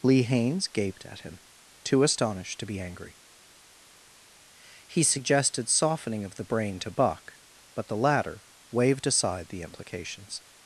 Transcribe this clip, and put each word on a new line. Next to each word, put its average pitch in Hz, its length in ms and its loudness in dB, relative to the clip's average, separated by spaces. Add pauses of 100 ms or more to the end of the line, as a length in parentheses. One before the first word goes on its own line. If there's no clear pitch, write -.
Lee 131 200 6
Haines 127 440 0
gaped - 380 -4
at - 160 -16
him, 82 180 -16 (440)
too 135 200 4
astonished 107 560 0
to 110 60 -8
be 101 140 -6
angry. 90 380 -12 (1700)
He 170 160 2
suggested 139 680 2
softening 117 560 0
of 92 100 -12
the 110 80 -8
brain 104 360 -2
to 90 120 -8
Buck, 92 440 0 (400)
but 113 120 -6
the 107 100 -4
latter 120 460 0 (280)
waved 131 360 2
aside 92 420 0
the 92 120 -10
implications. - 800 -12 (240)